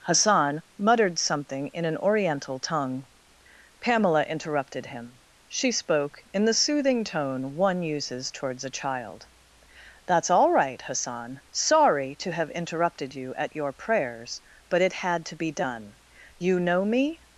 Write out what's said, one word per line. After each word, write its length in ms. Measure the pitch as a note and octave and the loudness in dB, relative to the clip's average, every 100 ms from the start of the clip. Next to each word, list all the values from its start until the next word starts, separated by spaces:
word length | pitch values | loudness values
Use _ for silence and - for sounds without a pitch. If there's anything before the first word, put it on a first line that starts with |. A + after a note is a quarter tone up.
Hassan 600 | - E3 G#3+ F#3+ C#3+ D3+ - - | 2 2 6 4 4 -2 -8 0
muttered 400 | G#3 A#3 G3+ E3 | 4 4 4 0
something 480 | - D3+ C#3+ C3+ C#3+ | -2 -2 -4 -8 -6
in 180 | F3 | -4
an 100 | E3 | -4
Oriental 600 | D#3+ F#3 G#3+ F#3 C#3 - C3 | 0 2 2 0 -2 -6 -8
tongue. 480 | - D#3+ C3 C3 C#3 _ _ _ - - - _ | -4 -2 -2 -6 -10 _ _ _ -20 -20 -20 _
Pamela 440 | - A#3 G3 D#3 | 0 4 4 4
interrupted 640 | - D#3+ E3 D3 C3+ C3 - | 2 -4 -2 -2 -2 -10 -10
him. 320 | B2+ A#2+ - _ _ _ | -12 -14 -18 _ _ _
She 240 | - C4 | -2 0
spoke 520 | A3 - D3+ C#3+ - - | -2 0 0 0 -6 -6
in 100 | G3 | 0
the 120 | A3 | 2
soothing 480 | G#3+ - D4 C#4 B3 | 2 2 2 2 0
tone 520 | G#3+ D#3+ C#3 C3 C3+ | -2 -2 -2 -4 -6
one 280 | D3 G3 F3+ | 0 0 2
uses 480 | E3 D3+ - B2+ C3 | -2 -4 -6 -8 -8
towards 320 | - C3+ B2+ | -6 -8 -6
a 100 | C3+ | -10
child. 540 | - C#3 C3 G#2+ F2+ - _ _ _ - - - - - | -6 -6 -6 -8 -16 -20 _ _ _ -20 -20 -20 -18 2
"That's 240 | F3 - | 2 4
all 180 | F3+ C4+ | 6 6
right, 320 | B3+ C#3 A#2+ | 4 2 -4
Hassan. 600 | - B2+ - A#2+ A#2 C3 _ | -8 -6 -6 -8 -10 -14 _
"Sorry 640 | - - D#4 C4+ D3 C3+ D3 | -4 2 6 6 4 -2 -6
to 140 | F#3+ | -6
have 200 | D#3+ D3+ | -2 -2
interrupted 640 | E3+ E3+ D#3+ E3+ - C3+ | -4 -6 0 0 0 -10
you 180 | C#3+ C3 | -8 -10
at 220 | - D3 | -6 -6
your 180 | D3+ C#3+ | -4 -6
prayers, 680 | - - A3 B2+ A#2 A#2 - _ - _ | -6 0 0 0 -6 -14 -14 _ -20 _
but 140 | F3 | 2
it 100 | F#3 | 2
had 320 | - F#3 E3+ | 0 -2 -2
to 100 | D#3+ | -4
be 160 | D#3 D#3+ | -6 -6
done. 440 | D3 C#3 A#2 G#2 - _ - - - | -2 -4 -4 -14 -20 _ -20 -20 -4
You 220 | F3 F3+ | 0 2
know 260 | F3 F3+ | 2 2
me?" 380 | G#3 A#3+ C#4+ E4 - | 2 2 0 -4 -18